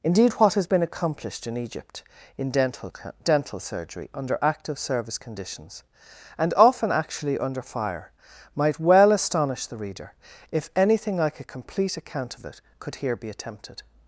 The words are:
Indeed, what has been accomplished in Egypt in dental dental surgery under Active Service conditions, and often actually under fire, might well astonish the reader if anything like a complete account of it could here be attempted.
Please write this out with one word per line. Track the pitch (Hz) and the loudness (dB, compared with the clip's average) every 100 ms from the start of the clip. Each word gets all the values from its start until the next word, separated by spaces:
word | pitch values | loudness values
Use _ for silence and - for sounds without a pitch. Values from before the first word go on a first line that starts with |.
Indeed, | 170 180 240 | 4 6 4
what | - 214 | 6 4
has | 208 | 4
been | 175 180 | 2 2
accomplished | 165 - 165 147 107 - | 0 -2 -4 -4 -8 -8
in | 117 120 | -6 -6
Egypt | 120 - - - _ - - - | -6 -10 -12 -20 _ -20 -18 -6
in | 135 | -2
dental | 135 131 - 98 - - - | 2 0 -2 -12 -10 -14 -4
dental | - 151 - 95 | 2 2 0 -10
surgery | - 95 82 90 78 | -6 -8 -6 -10 -10
under | 143 131 127 | -8 -4 0
Active | 151 151 - 143 | 0 0 -8 -8
Service | - 127 113 - | -4 -4 -4 -10
conditions, | - 101 92 - 80 - _ _ - - - - | -10 -10 -10 -12 -16 -20 _ _ -20 -20 -20 -4
and | 165 | 0
often | - 233 247 202 | 6 6 6 0
actually | 135 151 - 147 139 | 0 -2 -6 -4 -2
under | 135 131 | -2 -6
fire, | - 123 104 85 - _ - - - | -8 -4 -4 -4 -10 _ -20 -20 -12
might | - 151 147 | -2 0 2
well | 160 185 202 | 6 8 8
astonish | 208 - 170 143 127 - | 6 2 0 0 -2 -8
the | 113 | -8
reader | 101 95 - _ - - - | -8 -8 -14 _ -20 -20 -6
if | 160 - | -6 -2
anything | - 196 220 - 185 | 2 4 4 0 0
like | 156 - | -2 -2
a | - | -12
complete | 131 - - 190 - | -12 -8 -2 -2 -4
account | - 147 123 - | -8 -6 -6 -8
of | |
it | 76 - _ _ | -12 -14 _ _
could | - | -12
here | - 135 117 | -4 -2 -2
be | 110 | -6
attempted. | - 120 104 - - - _ | -10 -12 -12 -16 -18 -20 _